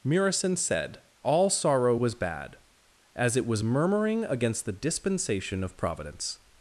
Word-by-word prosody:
Murison 190 Hz, +5 st, +2 dB
said, 180 Hz, +1 st, -1 dB, 0.2 s
all 180 Hz, +6 st, +4 dB
sorrow 140 Hz, -11 st, +4 dB
was 120 Hz, -1 st, 0 dB
bad, 90 Hz, -8 st, -6 dB, 0.6 s
as 120 Hz, 0 st, +1 dB
it 130 Hz, -, +1 dB
was 110 Hz, -2 st, -1 dB
murmuring 205 Hz, -, +1 dB
against 120 Hz, -, -1 dB
the 110 Hz, -, -4 dB
dispensation 150 Hz, -, -2 dB
of 95 Hz, 0 st, -8 dB
Providence. 75 Hz, -5 st, -5 dB
130 Hz, 135 wpm, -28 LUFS, -, 0.6 s, all